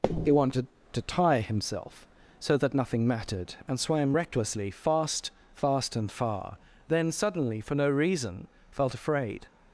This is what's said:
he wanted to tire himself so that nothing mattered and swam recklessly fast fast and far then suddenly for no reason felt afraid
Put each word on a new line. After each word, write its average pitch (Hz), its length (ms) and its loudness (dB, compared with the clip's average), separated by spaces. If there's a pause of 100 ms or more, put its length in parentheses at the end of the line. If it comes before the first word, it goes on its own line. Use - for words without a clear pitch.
(240)
he 156 80 6
wanted 131 340 4 (280)
to 117 100 -2
tire 160 380 4
himself - 640 -4 (320)
so - 180 2
that 131 160 0
nothing 120 320 0
mattered 113 520 -2 (100)
and 131 120 -2
swam 143 360 2
recklessly 110 580 -2
fast 156 580 -2 (220)
fast 139 420 0
and 107 160 -2
far 95 480 -4 (300)
then 165 240 2
suddenly 151 480 -2
for 139 160 -4
no 143 140 2
reason 143 580 -2 (240)
felt 135 220 0
afraid 135 540 -4 (260)